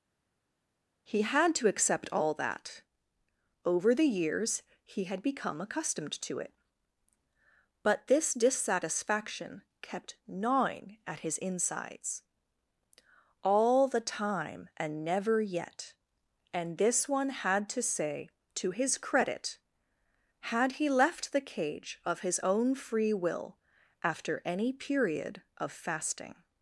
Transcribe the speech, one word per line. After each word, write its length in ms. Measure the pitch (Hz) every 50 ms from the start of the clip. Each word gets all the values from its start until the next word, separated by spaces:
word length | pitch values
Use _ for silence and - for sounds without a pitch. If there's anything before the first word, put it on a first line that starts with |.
| _ _ _ _ _ _ _ _ _ _ _ _ _ _ _ _ _ _ _ _ _ -
He 120 | - 208
had 340 | 214 214 262 285 330 359 320
to 140 | - 254 202
accept 400 | 180 - - - 175 156 - -
all 240 | - 165 156 156 151
that. 480 | - 135 117 - - _ - - - _ _ _ _ _ _ _ _ _ _ _ _ _ _ _ _ _
Over 300 | 175 180 180 165 226 247
the 160 | 254 320 285
years 520 | 220 180 165 156 - 180 214 226 - - _ _ _ _
he 220 | _ - - 220 185
had 180 | 170 196 190
become 380 | - 277 277 - - 185 151 151
accustomed 500 | 185 214 - 311 320 - - - 156 - - -
to 180 | - - 139 123
it. 120 | - - _ _ _ _ _ _ _ _ _ _ _ _ _ _ _ _ _ _ _ _ _ _ _ _ _ _ _
But 240 | 214 202 - _ -
this 260 | 254 311 311 - -
dissatisfaction 1300 | 247 220 262 269 - - - 196 175 - 160 - - - - 208 214 214 - - - 170 - 170 196 _ _ _ _
kept 340 | - - - 180 - - - _ _
gnawing 720 | - 185 185 208 240 269 269 233 165 - - - - 214 _ _
at 140 | - 160 147
his 180 | - 165 - -
insides 840 | - 190 185 180 - - 156 - - - - - - - - - _ _ _ _ _ _ _ _ _ _ _ _ _ _ _ - _ _ - - _ _ _ _
all 460 | - 190 202 214 220 233 247 262 269
the 140 | 262 254 233
time 680 | 226 - - - 214 208 202 175 151 - - - - 180 _
and 280 | - 165 156 151 156 156
never 360 | 160 180 202 196 226 226 220
yet, 540 | 214 202 180 170 - - _ - - - - _ _ _ _ _ _ _ _ _ _ _
and 240 | - 180 170 170 165
this 300 | 156 196 233 233 - -
one 220 | - 277 269 277 269
had 400 | 269 - - 190 190 208 208 202
to 120 | - 254
say 480 | 233 - - - 160 151 147 143 135 - _ _ _ _ _
to 180 | - - 185
his 240 | 180 214 262 - -
credit, 640 | - - - - 262 - - - - - - - _ _ _ _ _ _ _ _ _ _ _ _ _ _ _ _ _
had 320 | - - 233 233 254 262
he 160 | 262 - 302 294
left 420 | 269 254 269 330 339 - - -
the 160 | - 285 269
cage 540 | - - - 165 147 156 - - - - - _
of 180 | 175 170 -
his 180 | - 180 170 -
own 320 | - 185 196 220 240 254 269
free 400 | 262 - - 233 220 220 214 214
will 440 | 190 175 165 - - - - - _ _ _ _ _ _ _ _ _
after 400 | - 170 165 - - - 156 - _
any 300 | 180 175 190 220 254 262
period 680 | 269 - - 285 277 247 175 156 - - - - - _ _ _
of 160 | - 156 147
fasting. 720 | - - - 180 160 156 - - - - - - - - _ _ _ _